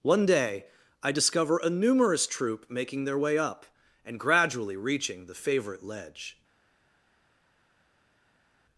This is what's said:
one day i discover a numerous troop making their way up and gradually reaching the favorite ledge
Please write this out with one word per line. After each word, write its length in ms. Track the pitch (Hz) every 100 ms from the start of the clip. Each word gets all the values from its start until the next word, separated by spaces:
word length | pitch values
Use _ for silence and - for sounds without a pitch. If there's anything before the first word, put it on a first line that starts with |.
one 240 | 131 202
day 400 | 196 165 120 98 - _ _ _
i 80 | 139
discover 500 | 143 - 170 151 165
a 100 | 165
numerous 580 | 175 226 262 226 156 -
troop 380 | - 123 110 -
making 340 | 123 127 139
their 140 | 135 139
way 180 | 147 151
up 300 | 147 - - _ _ _ 110
and 140 | 117
gradually 560 | 120 170 165 131 101 95
reaching 500 | 117 139 - 92 90
the 80 |
favorite 480 | 90 - 139 104 92
ledge 560 | 98 107 80 - - - _ _ _ _ _ _ _ _ _ _ _ _ _ _ _ _ _ _ _ _ _ _ _